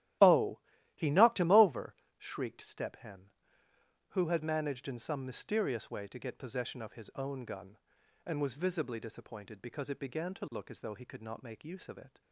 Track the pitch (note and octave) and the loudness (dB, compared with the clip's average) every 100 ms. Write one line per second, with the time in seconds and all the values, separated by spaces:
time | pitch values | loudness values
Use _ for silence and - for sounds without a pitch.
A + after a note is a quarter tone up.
0 | _ _ F#3+ D3+ G#2 - _ _ _ - | _ _ 8 10 4 -4 _ _ _ -4
1 | D3+ D#3 A3 - E3 G#3 G3+ A2+ - _ | 2 6 6 6 8 8 8 4 -8 _
2 | _ _ - - B2 - - - A2+ - | _ _ -10 -4 -4 -4 -14 -6 -8 -6
3 | A#2 F#2+ G2 _ _ _ _ _ _ _ | -14 -14 -20 _ _ _ _ _ _ _
4 | _ G3 E3 E3+ D#3 D#3 D3+ C3 - B2 | _ -2 2 0 2 0 0 -4 -6 -8
5 | - C#3+ C3 - - A3 F3 A#2 - A2 | -4 -4 -4 -8 -2 0 0 -2 -4 -6
6 | G2+ A#2+ C3 - B2 B2 A#2+ B2 A2 - | -6 -6 -8 -8 -6 -4 -4 -6 -10 -10
7 | G#2 - C#3 C3+ A#2 G2 F#2+ A2+ _ _ | -10 -6 -6 -6 -6 -8 -10 -20 _ _
8 | _ _ - D3 C#3+ C#3 F3+ F3 B2 A#2 | _ _ -4 0 0 0 -2 -2 -4 -4
9 | A2+ - - G#2+ G2+ G2+ A#2+ B2+ C3+ C3+ | -6 -10 -10 -12 -10 -12 -10 -6 -6 -6
10 | C3+ D#3 F3 F#3+ F#3+ A2 - A#2 A2+ G2+ | -4 -4 -6 -6 -6 -6 -8 -8 -8 -8
11 | - A2 A2 A2+ A#2+ A2+ D3+ F3+ - G2+ | -10 -10 -8 -8 -10 -12 -12 -12 -12 -14
12 | C3+ - _ | -16 -20 _